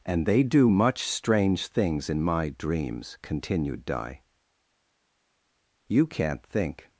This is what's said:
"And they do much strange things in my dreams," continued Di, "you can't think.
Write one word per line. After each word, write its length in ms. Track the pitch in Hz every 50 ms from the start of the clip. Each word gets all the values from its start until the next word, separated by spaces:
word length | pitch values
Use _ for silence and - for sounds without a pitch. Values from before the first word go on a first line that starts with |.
| _
"And 200 | - 90 85 78
they 180 | 101 101 127 139
do 260 | 123 151 147 131
much 360 | 117 98 95 110 127 127 - -
strange 640 | - - - - 120 110 104 98 95 95 85 -
things 420 | - _ 120 101 87 78 73 69 -
in 140 | 78 78 80
my 260 | 85 85 82 80 76
dreams," 680 | 64 - - 78 82 82 73 64 55 58 58 - - _
continued 640 | - - 80 71 - - 101 85 73 71 62 53 -
Di, 360 | - 69 60 57 58 67 - _ _ _ _ _ _ _ _ _ _ _ _ _ _ _ _ _ _ _ _ _ _ _ _ _ _ _ _ _ _ _ _ _
"you 180 | _ 101 127 160
can't 380 | 156 - - 82 78 71 - -
think. 460 | _ - 110 90 73 71 - - _ _